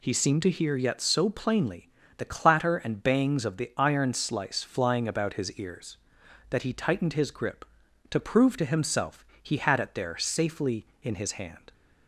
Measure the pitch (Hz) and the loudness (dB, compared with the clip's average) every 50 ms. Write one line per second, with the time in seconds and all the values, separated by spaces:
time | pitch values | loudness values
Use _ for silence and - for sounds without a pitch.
0 | - 135 117 - - 143 139 160 - 190 175 - 165 147 143 131 127 120 - - | -2 -2 -2 2 2 2 2 4 2 0 0 2 -2 -2 0 0 0 -2 -2 -2
1 | - - - 151 175 220 208 - - 220 220 214 151 107 87 90 - _ _ _ | -2 0 2 2 2 0 0 -2 -2 0 2 2 0 0 -2 -8 -18 _ _ _
2 | - _ _ - 127 - - - - 160 160 160 - 170 170 175 - 117 110 101 | -20 _ _ -12 -10 -10 -10 4 6 6 6 6 2 0 -2 0 -2 -6 -6 0
3 | - 131 131 135 135 139 147 139 107 110 92 92 123 - - - 135 147 147 139 | 2 2 2 4 2 0 0 0 -2 -2 -4 -4 -8 -6 0 2 2 4 4 4
4 | 139 127 120 - - - 117 104 95 - - - - - - - 127 123 123 120 | 2 0 0 -2 -4 -4 -4 -4 -4 -4 -8 -8 -8 -4 0 2 2 2 2 2
5 | 117 110 98 110 104 101 - - 95 87 - - 101 90 85 - - - - _ | 0 -2 -2 -2 -2 -2 -2 -4 -6 -6 -6 -10 -10 -10 -10 -14 -18 -20 -20 _
6 | _ _ _ _ - - - - - - - 123 - 127 120 - - - 170 202 | _ _ _ _ -20 -20 -20 -20 -10 -4 -4 -2 -2 -4 -6 -2 0 0 0 0
7 | 180 160 - 156 143 - - - 120 98 - _ - _ _ _ _ _ _ _ | 0 -2 0 0 -2 -2 -2 -4 -4 -4 -4 _ -20 _ _ _ _ _ _ _
8 | _ _ - 151 - - - 214 254 262 - - 165 120 165 160 147 - - 120 | _ _ -4 -4 -4 4 4 6 6 6 4 0 -2 -2 0 -2 0 0 0 -2
9 | 90 78 - - - - - - _ - 151 135 - 156 139 127 104 - _ - | -2 -2 -8 -18 -20 -20 -20 -20 _ -4 -4 0 2 2 2 2 0 -4 _ -6
10 | 95 85 82 - - - - - 165 160 160 - 151 131 117 104 - _ _ _ | -6 -6 -6 -6 -6 -4 -2 -2 -2 -2 -2 -2 -2 -2 -2 -4 -8 _ _ _
11 | - 123 107 98 104 95 - - 98 85 85 - _ - _ _ _ _ _ _ | -6 -6 -6 -4 -6 -8 -6 -8 -12 -12 -14 -18 _ -20 _ _ _ _ _ _
12 | _ | _